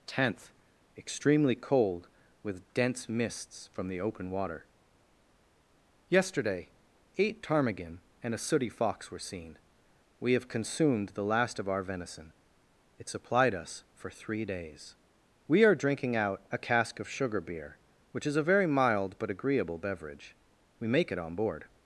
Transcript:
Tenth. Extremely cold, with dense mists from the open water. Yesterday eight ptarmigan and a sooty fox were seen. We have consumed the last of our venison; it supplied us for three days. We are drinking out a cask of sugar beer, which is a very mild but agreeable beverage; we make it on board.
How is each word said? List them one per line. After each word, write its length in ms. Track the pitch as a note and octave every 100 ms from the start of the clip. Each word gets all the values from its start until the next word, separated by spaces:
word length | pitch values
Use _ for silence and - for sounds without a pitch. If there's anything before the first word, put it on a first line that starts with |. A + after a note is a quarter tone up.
Tenth. 460 | - - B2+ F2+ - _ _ _ _ -
Extremely 580 | - - C#3+ D3+ C#3+
cold, 540 | A2+ - C3+ G#2 F2 - _ _ _
with 300 | G#2+ F2+ -
dense 340 | - B2 B2+ -
mists 640 | A2+ A2+ - - - -
from 160 | - F#2
the 140 | F2+
open 300 | G#2 - F2+
water. 360 | F#2+ F#2 D#2+ - _ _ _ _ _ _ _ _ _ _ _ _ _ _
Yesterday 600 | F3+ F#3 - G#2+ F#2 - _ _ _ _ -
eight 260 | G#3 A3
ptarmigan 560 | - D3+ B2+ F2+ E2+ E2+ _ _
and 100 | A#2+
a 40 | A2
sooty 320 | - D#3 A#2+
fox 420 | - A2 - -
were 80 | F2+
seen. 400 | - F#2 E2 D#2 _ _ _ _ _ _
We 140 | A#2+
have 140 | B2 B2
consumed 600 | A#2 G#2+ - D#3 A2+ G2
the 160 | -
last 340 | G2+ A2+ A#2+ -
of 100 | G2
our 140 | F#2+
venison; 500 | F#2+ F#2 E2+ - D#2 _ _ _ _ _ _ _
it 100 | -
supplied 460 | G#2 - A#2+ C3
us 300 | F#2 D#2+ - _
for 160 | _ F#2+
three 340 | - - A2
days. 520 | G#2 F#2 D#2+ C#2+ - - _ _ _ _ -
We 160 | E3+
are 120 | A3
drinking 400 | D#3 C#3 C#3 B2+
out 260 | A#2 G#2 F#2+ -
a 60 | A#2+
cask 420 | - A#2+ A2+ -
of 80 | G#2
sugar 340 | - C3+ G#2
beer, 360 | E2 E2 D2 - _ _ _
which 140 | B2
is 100 | D3+
a 80 | D3
very 220 | D3+ G3+
mild 540 | F3+ C#3 B2+ G#2 F#2+ -
but 100 | G#2
agreeable 480 | G2 C3 C3+ E2+ E2+
beverage; 580 | G2 F#2 D#2 D2 - _ _ _ _ _
we 80 | A2+
make 240 | C3+ F3
it 80 | F2
on 160 | E2
board. 300 | F2 G#2+ D#2 - _